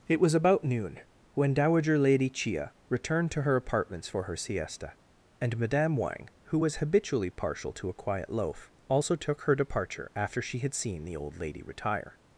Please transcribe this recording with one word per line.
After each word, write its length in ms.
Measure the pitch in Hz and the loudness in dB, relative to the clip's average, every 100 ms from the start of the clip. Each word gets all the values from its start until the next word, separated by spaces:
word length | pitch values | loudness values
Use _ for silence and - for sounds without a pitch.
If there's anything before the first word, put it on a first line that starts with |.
| - | 0
It 120 | 160 | 4
was 140 | 170 | 4
about 300 | 160 175 196 | 6 4 4
noon, 360 | 143 120 92 - - _ _ | 2 0 -2 -8 -20 _ _
when 200 | - 139 | 0 2
dowager 440 | 139 151 165 151 151 | 4 4 4 4 4
lady 320 | 139 135 131 | 6 6 4
Chia 440 | - 113 80 73 _ _ | 0 -2 -2 -4 _ _
returned 420 | 123 - 160 170 | -4 0 0 0
to 120 | 156 | 0
her 120 | 143 | 2
apartments 520 | 127 - 113 - 87 - | 2 2 0 0 -6 -4
for 160 | 101 | -4
her 120 | 92 | -4
siesta; 580 | 82 - 95 80 - - - _ _ _ _ | -6 -4 -4 -4 -8 -12 -14 _ _ _ _
and 180 | 123 113 | -2 0
madame 380 | 113 139 160 | 0 2 2
Wang, 340 | 143 90 - - _ | 2 0 -4 -12 _
who 140 | - 160 | -2 0
was 200 | 160 - | 0 0
habitually 540 | 151 196 - 131 90 | 2 2 2 -2 -2
partial 420 | - 82 73 - | -4 -6 -4 -8
to 160 | - 90 | -6 -8
a 40 | |
quiet 360 | - - 98 - | -6 -4 -4 -4
loaf, 420 | 113 85 - - _ - | -4 -4 -6 -16 _ 0
also 260 | 135 147 | 0 2
took 280 | 165 - 147 | -2 -2 -2
her 120 | - | 2
departure 560 | 135 139 - 92 - - | 2 2 -2 -4 -8 -10
after 260 | 104 104 123 | -6 -4 -4
she 180 | - 127 | -6 -6
had 140 | 135 | -6
seen 300 | - 120 85 | -4 -6 -6
the 120 | 82 80 | -8 -8
old 220 | 73 82 | -8 -6
lady 240 | 80 73 | -8 -8
retire. 560 | - - 107 104 - - _ | -12 -6 -4 -4 -6 -18 _